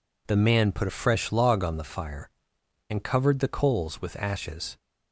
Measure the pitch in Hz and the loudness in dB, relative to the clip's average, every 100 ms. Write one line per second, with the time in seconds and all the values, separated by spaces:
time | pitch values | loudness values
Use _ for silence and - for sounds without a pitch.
0 | _ _ - 104 107 117 107 - 95 - | _ _ 0 4 6 6 4 2 -4 0
1 | 123 113 - 110 123 107 87 80 73 - | 0 0 0 2 4 2 0 -4 -6 -8
2 | 78 71 - _ _ _ _ _ _ 104 | -8 -10 -12 _ _ _ _ _ _ -6
3 | - 131 135 139 135 - 143 110 80 - | 0 2 2 2 -2 0 2 2 -2 -6
4 | - - 101 101 - 80 - - _ _ | -8 -6 -4 -4 -8 -10 -12 -14 _ _
5 | _ | _